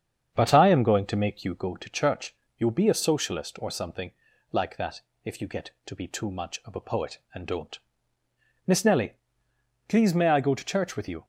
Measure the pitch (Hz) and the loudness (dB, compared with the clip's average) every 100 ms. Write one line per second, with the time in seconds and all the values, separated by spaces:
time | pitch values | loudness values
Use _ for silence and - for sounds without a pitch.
0 | _ _ _ - 117 143 190 160 110 104 | _ _ _ 0 6 8 8 6 6 4
1 | 98 104 104 - 98 87 95 87 - - | 2 -2 -2 -4 -10 -6 -6 -8 -12 -2
2 | 147 113 - _ _ _ 117 117 214 170 | 0 -2 -10 _ _ _ 0 2 2 2
3 | - 151 - 90 - - 104 - 90 90 | 0 0 -2 -6 -8 -10 -8 -6 -8 -8
4 | 90 _ _ _ _ 104 90 - 87 - | -10 _ _ _ _ -4 -4 -6 -8 -8
5 | _ _ 110 - 101 90 - _ - 98 | _ _ -12 -8 -8 -8 -10 _ -16 -12
6 | 92 - 107 92 85 - - 95 - 110 | -10 -8 -6 -6 -10 -12 -12 -14 -6 -6
7 | 76 - _ 95 87 90 78 - _ _ | -6 -10 _ -14 -6 -6 -8 -20 _ _
8 | _ _ _ _ _ _ - 180 220 165 | _ _ _ _ _ _ 0 2 4 2
9 | - _ _ _ _ _ _ _ - 214 | 0 _ _ _ _ _ _ _ 0 4
10 | 214 170 170 147 135 135 - 196 180 - | 4 4 4 4 2 -2 -2 -4 -4 -6
11 | 98 82 | -8 -10